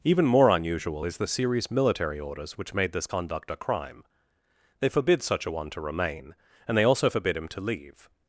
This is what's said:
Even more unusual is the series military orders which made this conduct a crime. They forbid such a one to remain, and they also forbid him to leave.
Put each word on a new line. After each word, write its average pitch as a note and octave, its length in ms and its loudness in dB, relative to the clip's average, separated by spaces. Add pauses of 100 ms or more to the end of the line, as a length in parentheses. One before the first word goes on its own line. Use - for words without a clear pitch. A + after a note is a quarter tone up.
Even E3+ 220 4
more B2+ 240 8
unusual E2 560 0
is E2+ 140 -6
the G2+ 100 -4
series B2 420 -2
military G#2 500 0
orders D2 380 -10
which - 160 -10
made F#2+ 200 0
this E2+ 140 -4
conduct E2 440 -6
a E2+ 80 -6
crime. D2 480 -6 (720)
They C3+ 100 0
forbid D3 340 2
such - 240 -2
a F2 40 -4
one D#2 200 -6
to E2 100 -10
remain, D2+ 540 -6 (320)
and A2+ 100 0
they G#2+ 60 6
also C3 260 4
forbid F#2 300 0
him D#2+ 120 -6
to - 120 -10
leave. D#2+ 480 -10 (200)